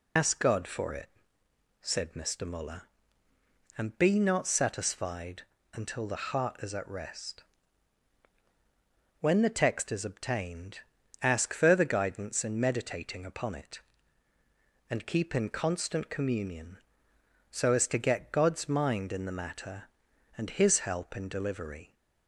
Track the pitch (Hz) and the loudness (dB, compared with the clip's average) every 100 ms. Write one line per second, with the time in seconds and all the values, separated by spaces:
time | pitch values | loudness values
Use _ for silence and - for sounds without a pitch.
0 | _ 160 151 - 135 98 85 - 87 71 | _ 2 2 2 4 2 0 -6 -4 -6
1 | - _ _ _ _ _ _ _ - - | -12 _ _ _ _ _ _ _ -2 -2
2 | 82 85 80 - 90 85 76 85 - _ | -2 -6 -8 -6 -6 -6 -8 -10 -16 _
3 | _ _ _ _ _ _ _ - 113 - | _ _ _ _ _ _ _ -6 -6 4
4 | 185 202 196 180 - - 131 - - - | 4 6 4 2 0 2 2 0 -4 -4
5 | 92 87 87 90 - _ _ - 104 - | -6 -6 -10 -12 -18 _ _ -10 -8 -6
6 | 107 95 - 135 127 - 104 98 - 95 | -6 -4 -2 -2 -2 -4 -8 -8 -8 -8
7 | 80 - - - _ _ _ _ _ _ | -10 -10 -14 -14 _ _ _ _ _ _
8 | _ _ _ _ _ _ _ _ _ _ | _ _ _ _ _ _ _ _ _ _
9 | _ _ 151 190 226 226 135 - - 107 | _ _ 4 4 4 4 4 4 -6 -4
10 | 101 - - 120 90 85 92 - - _ | -6 -8 -4 -2 -2 -8 -12 -14 -20 _
11 | _ - 127 120 - - 160 180 156 110 | _ -2 2 2 0 4 6 6 4 2
12 | 98 - 104 - 113 110 127 120 - 87 | 0 -2 -6 -4 -2 0 2 0 -4 -10
13 | 87 92 92 - 117 76 - - _ _ | -10 -10 -12 -6 -6 -6 -12 -20 _ _
14 | _ _ _ _ _ _ _ _ _ 117 | _ _ _ _ _ _ _ _ _ -6
15 | - 165 170 135 107 - 160 175 - 160 | 0 0 2 0 0 0 0 0 -2 -4
16 | - - 135 117 98 82 80 95 _ _ | -4 -2 0 2 0 -6 -12 -18 _ _
17 | _ _ _ _ _ - 127 123 - 120 | _ _ _ _ _ 0 4 4 2 2
18 | 131 120 - 147 165 160 - 143 143 107 | 2 2 2 4 4 2 0 2 2 0
19 | 95 95 95 92 87 - 98 98 - _ | -2 -4 -4 -4 -6 -8 -10 -12 -14 _
20 | _ _ _ - 107 - 196 - - 90 | _ _ _ -8 -6 4 4 4 0 -4
21 | 90 101 95 98 101 95 80 76 87 _ | -4 -8 -6 -2 -4 -4 -8 -10 -16 _
22 | _ _ | _ _